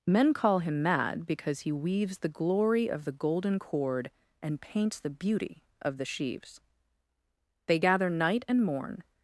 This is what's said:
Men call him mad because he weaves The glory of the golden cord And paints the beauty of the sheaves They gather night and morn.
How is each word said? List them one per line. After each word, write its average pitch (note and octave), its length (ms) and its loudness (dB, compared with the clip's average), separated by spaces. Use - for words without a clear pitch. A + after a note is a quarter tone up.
Men B3+ 260 6
call G3+ 260 4
him D#3 220 -2
mad D#3+ 440 0
because D3+ 360 -4
he D#3 100 -4
weaves F#3 480 -2
The D#3+ 100 -2
glory G#3+ 580 0
of D3+ 180 -6
the D3 60 -4
golden F3+ 480 -2
cord C3 520 -2
And D3+ 200 -4
paints G#3+ 380 -2
the D3+ 100 -6
beauty F#3 540 -4
of C#3 160 -2
the C3+ 80 -4
sheaves - 540 -8
They E3 120 4
gather F#3 320 4
night E3+ 380 0
and B3 160 2
morn. D3 400 -4